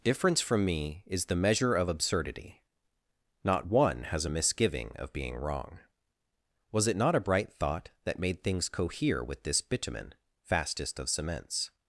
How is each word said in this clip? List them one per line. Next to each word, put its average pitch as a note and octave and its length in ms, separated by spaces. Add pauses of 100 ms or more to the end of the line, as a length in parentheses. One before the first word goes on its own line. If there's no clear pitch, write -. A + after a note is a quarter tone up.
Difference D#3 380
from G#2 240
me D#2 400
is F#2 200
the F#2 100
measure A2 400
of F2 160
absurdity. E2 720 (800)
Not F#2+ 240
one F#2 400
has D#2+ 220
a D2+ 100
misgiving D2+ 640
of - 160
being B1+ 240
wrong. C#2 420 (920)
Was G#2+ 160
it G2+ 80
not C3 180
a E3 60
bright F#2+ 320
thought D2+ 380 (120)
that - 160
made F2+ 240
things F#2 260
cohere F2 540
with B1+ 220
this D2 160
bitumen, - 540 (280)
fastest - 560
of C2+ 100
cements? - 600 (180)